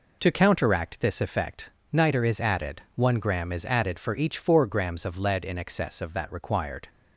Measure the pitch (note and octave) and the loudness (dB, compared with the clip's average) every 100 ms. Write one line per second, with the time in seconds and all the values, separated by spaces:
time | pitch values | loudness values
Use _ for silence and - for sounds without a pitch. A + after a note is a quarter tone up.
0 | _ _ F3 - G3 F#3 A#2+ F2+ E2+ - | _ _ 0 4 4 6 4 2 0 -2
1 | A2 - G2+ - E2+ - - _ _ D3+ | -2 0 -2 -2 -4 -10 -18 _ _ 2
2 | D#3+ C3 A#2 A2 A#2 F#2 D2 C#2 - - | 2 4 2 2 0 0 -4 -10 -12 0
3 | B2+ A#2+ G#2 F2+ F2 F2 F2 B2 G2 E2+ | 2 2 0 -2 -2 -4 -2 -2 -2 -4
4 | - G#2+ D#3 - - E3 A2+ G#2+ F2+ E2+ | -6 -2 -4 -2 4 4 4 0 -2 -4
5 | F#2+ F2+ G2+ F#2+ F#2 F2+ E2+ - F2 - | -6 -2 0 0 -2 -8 -6 -4 -4 -6
6 | E2+ F2 D#2 F2 - G2+ D2+ C2+ - _ | -6 -6 -6 -10 -2 -2 -2 -10 -14 _
7 | _ | _